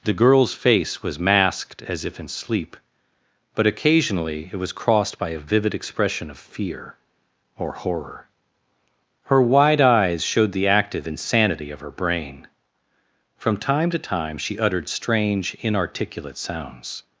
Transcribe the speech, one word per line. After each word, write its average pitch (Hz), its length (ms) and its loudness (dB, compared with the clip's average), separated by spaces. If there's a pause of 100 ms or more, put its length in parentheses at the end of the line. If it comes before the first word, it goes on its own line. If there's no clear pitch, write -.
The 107 100 2
girl's 123 420 4
face 107 480 2
was 76 160 -4
masked 95 640 2
as 85 220 -6
if 90 140 -6
in 73 80 -10
sleep, - 480 -4 (760)
but 107 140 2
occasionally 95 840 0
it - 40 -8
was 92 160 -4
crossed - 480 0
by 85 100 -2
a 80 100 -4
vivid 104 360 0
expression 87 560 -4
of 71 80 -18
fear - 580 -8 (580)
or 82 180 -6
horror. 78 540 -6 (1000)
Her 135 160 4
wide 139 380 4
eyes 104 440 4
showed 107 300 2
the 95 140 0
active 98 400 0
insanity 80 600 0
of 73 120 -10
her 73 100 -10
brain. 78 560 -4 (880)
From 107 200 0
time 151 340 0
to 165 80 -4
time 80 400 -4
she - 180 -6
uttered 95 320 -2
strange, 104 720 -2
inarticulate 90 760 -4
sounds. - 680 -10 (160)